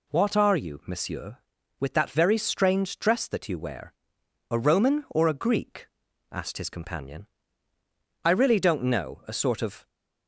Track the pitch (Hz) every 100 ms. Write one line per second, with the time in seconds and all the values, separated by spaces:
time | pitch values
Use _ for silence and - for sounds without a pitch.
0 | _ 151 202 208 208 185 87 71 - 90
1 | - 76 82 120 _ _ _ _ 135 -
2 | 147 156 175 214 - - 190 190 190 -
3 | 208 233 - - - 85 80 65 - _
4 | _ _ _ _ _ 117 127 185 247 294
5 | - - 160 143 226 214 - - - _
6 | _ _ _ 90 - - 90 90 80 82
7 | 67 78 101 _ _ _ _ _ _ _
8 | _ _ 165 190 262 214 180 156 123 113
9 | 69 71 - - 135 113 110 - _ _
10 | _ _